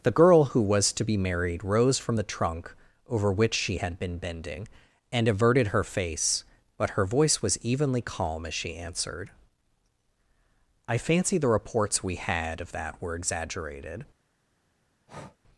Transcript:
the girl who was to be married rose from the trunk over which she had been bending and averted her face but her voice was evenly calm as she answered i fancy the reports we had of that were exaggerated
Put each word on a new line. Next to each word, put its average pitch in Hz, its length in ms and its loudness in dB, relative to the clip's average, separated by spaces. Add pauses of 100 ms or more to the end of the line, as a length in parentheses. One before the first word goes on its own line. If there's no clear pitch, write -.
the 123 80 2
girl 165 340 8
who 127 160 2
was 101 320 2
to - 120 -4
be 110 100 0
married 90 480 -2
rose 117 360 2
from - 160 -2
the 107 100 0
trunk 82 500 -6 (360)
over 101 240 2
which 113 200 2
she - 240 -2
had 85 220 -6
been 90 180 -6
bending 82 480 -8 (460)
and 117 160 2
averted 117 400 4
her 95 160 2
face - 640 -4 (320)
but 104 140 -2
her 104 120 0
voice 135 380 2
was 104 200 0
evenly 127 380 0
calm 80 460 -6
as 80 80 -8
she 80 240 -8
answered 85 520 -8 (1600)
i 117 100 4
fancy 180 400 2
the 139 120 4
reports 104 520 2
we 92 140 -2
had 82 480 -4
of 85 120 -10
that 82 280 -8
were 85 140 -6
exaggerated 82 920 -8 (1500)